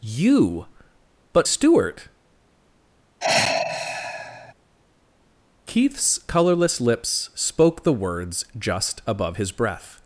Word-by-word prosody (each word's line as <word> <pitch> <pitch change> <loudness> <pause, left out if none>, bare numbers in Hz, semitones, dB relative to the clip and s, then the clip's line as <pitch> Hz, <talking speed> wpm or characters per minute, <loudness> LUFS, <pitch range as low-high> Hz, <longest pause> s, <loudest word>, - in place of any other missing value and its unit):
"You! 225 - +2 0.7
but - - +4
Stewart!" 370 +11 +3 3.6
Keith's 275 +4 +2
colorless 170 -1 +1
lips 120 -2 -1
spoke 165 +1 +2
the 165 - +3
words 90 - -5
just - - -3
above 85 - -4
his 100 -3 -4
breath. 105 -2 -6
165 Hz, 80 wpm, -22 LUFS, -, 3.6 s, but